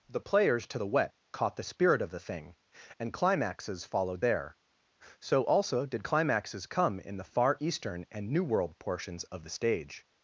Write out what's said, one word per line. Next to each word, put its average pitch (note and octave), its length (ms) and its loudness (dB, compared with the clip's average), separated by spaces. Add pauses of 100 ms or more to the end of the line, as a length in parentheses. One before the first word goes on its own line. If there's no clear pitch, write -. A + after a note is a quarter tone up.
The A#2+ 100 -4
players D3 480 4
to - 120 -6
the G#2 100 -2
wet A2+ 260 2 (180)
caught G#2+ 240 -2
the - 80 -8
spirit E3 380 4
of F2+ 100 -2
the F2+ 80 -8
thing, E2 360 -8 (440)
and A#2 140 -4
climaxes A2 720 -2
followed F#2 380 -2
there. E2+ 360 0 (640)
So C3+ 240 2
also C#3+ 420 2
did A2+ 160 -4
climaxes B2+ 640 0
come C3 320 0
in G2 180 -8
the F#2 80 -8
Far C3 360 2
Eastern G#2 500 -4
and G#2+ 200 -6
New F3 140 2
World F#2+ 340 0
portions F2+ 460 -6
of E2+ 200 -12
the E2+ 60 -16
stage. F#2+ 560 -2 (200)